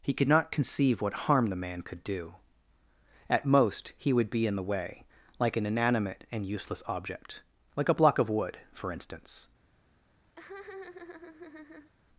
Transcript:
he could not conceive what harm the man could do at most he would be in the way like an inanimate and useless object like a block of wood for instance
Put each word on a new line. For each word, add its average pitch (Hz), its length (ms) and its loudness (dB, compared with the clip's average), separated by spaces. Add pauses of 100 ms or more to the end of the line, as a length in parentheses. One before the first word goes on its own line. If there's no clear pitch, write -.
he 139 120 0
could 135 140 2
not 156 240 4
conceive 131 500 2
what - 260 -2
harm 127 220 4
the 92 80 -2
man 90 240 -6
could - 220 -12
do 87 320 -6 (920)
at 123 160 2
most 135 520 4
he 135 160 0
would 117 160 2
be 113 180 2
in 101 80 0
the 98 80 -4
way 95 420 -6 (340)
like 117 180 0
an 104 80 0
inanimate 113 680 0
and 104 140 -4
useless 98 420 -6
object - 540 -8 (340)
like 147 140 0
a 160 40 4
block 156 240 6
of 110 120 2
wood 107 300 -2 (140)
for - 180 -8
instance - 560 -12 (2750)